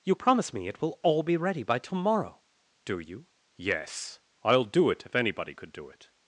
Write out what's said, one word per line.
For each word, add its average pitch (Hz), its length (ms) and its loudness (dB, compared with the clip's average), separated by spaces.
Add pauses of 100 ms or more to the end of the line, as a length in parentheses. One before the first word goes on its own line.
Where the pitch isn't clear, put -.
"You 190 120 2
promise 247 380 2
me 95 140 -6
it - 140 -8
will 160 220 -4
all 156 200 4
be 170 140 2
ready 165 260 -2
by 120 160 2
tomorrow, 185 640 -2 (440)
do 95 140 -4
you?" 87 280 -14 (280)
"Yes, 90 640 -6 (240)
I'll 123 200 4
do 135 260 4
it - 160 -2
if - 100 -12
anybody 101 380 -2
could 78 220 -16
do 71 160 -14
it." - 200 -20 (180)